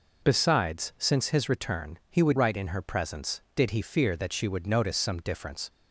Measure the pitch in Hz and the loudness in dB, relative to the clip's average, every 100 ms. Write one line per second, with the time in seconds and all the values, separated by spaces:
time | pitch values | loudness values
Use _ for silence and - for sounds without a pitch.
0 | _ _ - 131 - 147 85 82 - _ | _ _ 2 4 4 2 2 -4 -10 _
1 | - 139 - 151 - 131 - 85 78 82 | 0 0 2 0 0 -2 -2 -6 -6 -14
2 | _ - 156 131 117 101 95 90 - 98 | _ 2 4 4 4 2 -4 -4 -2 -4
3 | 85 78 67 - _ - 123 113 - 170 | -2 -6 -8 -10 _ 0 2 0 -2 0
4 | 120 82 87 - 107 92 90 113 101 - | 0 0 -4 -2 -2 -2 0 0 0 -2
5 | - 85 - 85 - 78 - _ _ | -2 -4 -4 -6 -8 -12 -14 _ _